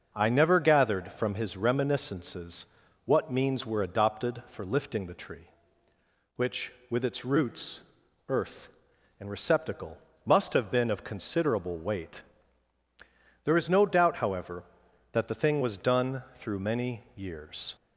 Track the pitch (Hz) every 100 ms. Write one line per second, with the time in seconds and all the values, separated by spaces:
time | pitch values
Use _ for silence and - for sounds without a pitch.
0 | _ 101 110 127 160 180 156 147 117 98
1 | 85 - 107 101 107 95 113 135 139 143
2 | - 92 87 92 87 - - _ _ _
3 | - 151 - 127 135 131 110 107 92 110
4 | 110 - 120 120 - - 92 135 - 107
5 | 90 87 - 80 82 _ _ _ _ _
6 | _ _ _ - 123 - - - _ 120
7 | 120 - 123 139 123 - - - - _
8 | _ _ - 131 95 - - _ _ _
9 | _ _ 101 101 - 160 - 98 82 82
10 | _ _ - 175 - 139 101 123 117 101
11 | - 98 - 165 160 110 90 85 85 101
12 | 80 - - _ _ _ _ _ _ _
13 | - _ _ _ - 165 156 185 202 175
14 | 175 - 107 92 - 87 - _ _ _
15 | _ 117 - 113 151 147 127 98 131 127
16 | 127 131 - - - 101 98 120 123 113
17 | - - 95 80 76 - - - _